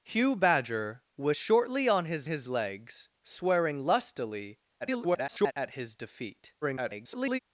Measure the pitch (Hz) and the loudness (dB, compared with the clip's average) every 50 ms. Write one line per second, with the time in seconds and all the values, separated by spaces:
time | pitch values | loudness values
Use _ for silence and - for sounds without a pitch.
0 | _ - - 214 247 269 262 196 185 180 165 143 123 113 117 110 107 107 113 127 | _ -2 0 2 4 4 4 4 4 4 4 4 2 -2 -4 -4 -4 -6 -8 -12
1 | _ _ _ - 139 147 147 - - - 220 233 - - 254 277 269 240 208 185 | _ _ _ -2 0 0 2 2 4 4 4 4 4 2 -2 0 2 4 4 2
2 | 170 156 165 156 127 151 165 147 123 123 127 120 107 98 98 101 113 120 - - | 2 -2 -4 -4 -4 -4 -4 -4 -4 -2 0 0 0 0 -4 -8 -12 -12 -12 -12
3 | - - _ _ _ - - - 175 185 180 175 170 156 147 139 135 151 190 247 | -14 -16 _ _ _ -6 -4 -2 2 4 4 4 4 2 0 0 2 2 4 4
4 | 240 - - - 123 107 107 104 101 101 107 _ _ _ _ _ 123 - 262 240 | 2 -2 -4 -4 -4 -4 -4 -6 -8 -10 -14 _ _ _ _ _ -6 -4 -4 -2
5 | 240 170 175 - 165 175 - - 202 143 - 143 131 - - 139 123 113 110 - | 2 0 0 0 0 -4 0 2 0 2 2 -2 -6 -4 -6 -8 -8 -8 -8 -10
6 | 120 - - - 123 101 - _ - - _ _ 151 143 135 131 123 113 104 104 | -12 -12 -10 -10 -10 -10 -10 _ -20 -20 _ _ -4 -4 -2 -2 -4 -6 -6 -8
7 | 117 - - 247 254 269 254 262 _ _ | -8 -8 -4 -2 -2 -2 -2 -2 _ _